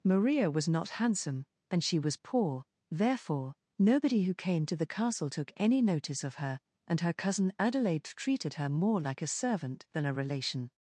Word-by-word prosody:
Maria 200 - +4
was 155 +1 0
not 165 -1 +1
handsome, 180 - -1 0.2
and 180 -4 +1
she 165 - +3
was 150 -2 -1
poor; 160 - -1 0.3
therefore, 160 - 0 0.2
nobody 240 +1 +5
who 185 +1 +1
came 175 -3 0
to 165 - -2
the 165 - 0
castle 210 -1 -1
took 145 0 -5
any 235 +7 +4
notice 150 - +1
of 135 -2 -6
her: 135 -3 -5 0.3
and 165 -1 0
her 170 -1 +1
cousin 190 0 +1
Adelaide 205 - +1
treated 265 - -2
her 145 -2 -3
more 190 +9 +2
like 135 0 -5
a 160 - -3
servant 165 - -2
than 160 -2 -1
a 140 - +1
relation. 135 -2 -3
170 Hz, 180 wpm, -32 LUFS, 145-210 Hz, 0.3 s, nobody